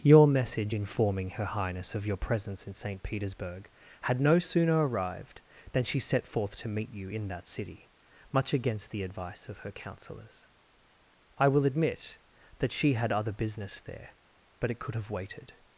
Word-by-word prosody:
"Your 150 +1 +12
message 115 -5 +2
informing 100 -3 0
her 105 - -4
highness 95 -2 -3
of 105 -2 -4
your 100 - 0
presence 100 0 -3
in - - -9
Saint 100 -1 -6
Petersburg 95 -3 -7 0.3
had 125 +1 +1
no 155 +4 +7
sooner 165 -3 +4
arrived 95 -7 -4 0.3
than 130 - +3
she 135 +4 0
set 130 -1 +2
forth 100 -3 -3
to 115 - -4
meet 110 +1 -4
you 95 -2 -9
in 105 0 -5
that 90 -2 -7
city, - - -6 0.4
much 135 0 +2
against 120 -7 0
the 105 -3 -4
advice 90 -1 -8
of - - -11
her - - -10
counsellors. - - -13 0.9
I 140 +1 +7
will 140 +1 +5
admit 155 +3 0 0.4
that - - 0
she 145 -2 +4
had 115 -1 0
other 105 +1 0
business 105 -2 -5
there - - -14 0.5
but 120 - 0
it 120 - -6
could - - -7
have 110 -3 -5
waited. 95 +1 -8
110 Hz, 175 wpm, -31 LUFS, 100-130 Hz, 0.9 s, Your